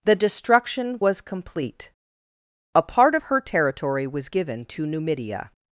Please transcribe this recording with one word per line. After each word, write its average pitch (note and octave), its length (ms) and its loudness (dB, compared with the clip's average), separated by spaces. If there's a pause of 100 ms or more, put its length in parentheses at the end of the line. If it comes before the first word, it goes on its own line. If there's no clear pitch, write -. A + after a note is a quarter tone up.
The G#3+ 120 6
destruction A#3+ 840 0
was G3 200 2
complete. - 680 -10 (800)
A D#3+ 100 4
part C#4+ 340 4
of D#4 80 0
her C4 180 -2
territory C#3 680 -2
was C3+ 220 -6
given C3 400 -4
to D#3 220 -8
Numidia. D3+ 640 -6 (200)